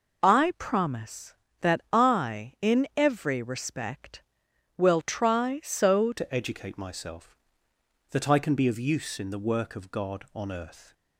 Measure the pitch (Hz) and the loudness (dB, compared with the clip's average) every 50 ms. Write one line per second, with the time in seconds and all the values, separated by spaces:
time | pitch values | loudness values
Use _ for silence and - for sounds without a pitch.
0 | _ _ _ _ - 190 208 254 302 349 330 _ - - - 202 180 156 123 113 | _ _ _ _ 6 6 6 6 6 2 -2 _ -6 -2 0 0 0 0 -4 -6
1 | 110 - - - - - _ _ _ _ _ _ - 175 165 - _ _ - 226 | -8 -12 -16 -18 -18 -20 _ _ _ _ _ _ 0 0 0 0 _ _ 2 4
2 | 247 262 240 196 139 117 107 107 107 127 _ _ - 214 233 254 277 - _ - | 4 4 4 2 -2 -4 -6 -8 -10 -14 _ _ 0 2 4 2 2 0 _ 2
3 | 294 294 247 190 - 151 135 123 117 120 127 - - - _ 131 117 104 131 _ | 2 2 2 0 -2 -2 -2 -2 -4 -6 -8 -8 -8 -10 _ -6 -6 -6 -8 _
4 | - - - - _ _ _ _ _ _ _ _ _ _ _ - 180 180 170 165 | -14 -20 -20 -20 _ _ _ _ _ _ _ _ _ _ _ 2 4 4 4 4
5 | - - - - 233 226 226 233 247 254 269 302 - - - - 214 190 190 202 | 0 -4 -4 0 0 2 2 2 0 -2 -4 -6 -8 -10 -2 2 4 4 4 4
6 | 220 233 240 - - - 131 127 113 - 110 - - 98 90 - 98 92 90 - | 2 0 -2 -6 -8 -4 -4 -4 -4 -4 -10 -8 -10 -12 -10 -8 -10 -10 -10 -10
7 | - 87 80 82 - - _ _ _ _ _ _ _ _ _ _ _ _ _ _ | -10 -10 -12 -12 -16 -20 _ _ _ _ _ _ _ _ _ _ _ _ _ _
8 | _ _ - 139 - 139 147 147 139 160 143 127 135 123 113 113 123 139 160 135 | _ _ -4 -2 2 4 2 2 4 0 2 2 2 2 0 0 -2 -2 -2 -2
9 | - - - - 101 98 101 101 101 110 113 113 113 - - 107 95 95 - 110 | -4 -8 -8 -8 -8 -8 -8 -4 -2 -2 -2 -2 -2 -6 -10 -14 -14 -8 -6 -6
10 | 101 95 98 98 - _ _ 110 104 98 95 87 82 82 - - - - _ _ | -4 -4 -6 -10 -12 _ _ -8 -8 -6 -6 -8 -10 -12 -16 -20 -20 -20 _ _
11 | _ _ _ | _ _ _